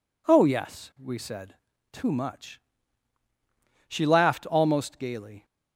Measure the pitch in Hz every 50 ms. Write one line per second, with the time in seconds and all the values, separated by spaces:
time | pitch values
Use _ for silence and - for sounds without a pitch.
0 | _ _ _ _ _ - 320 311 196 143 131 117 101 - - - - - _ -
1 | 131 127 123 113 - - 117 98 95 95 - _ _ _ _ _ _ _ - -
2 | - 240 156 123 131 139 - _ - - - _ _ _ _ _ _ _ _ _
3 | _ _ _ _ _ _ _ _ _ _ _ _ _ _ _ _ _ _ - -
4 | 160 147 160 165 175 160 143 - - - 165 156 160 156 151 147 139 - - _
5 | 131 123 123 110 101 107 107 98 _ _ _ _ _ _ _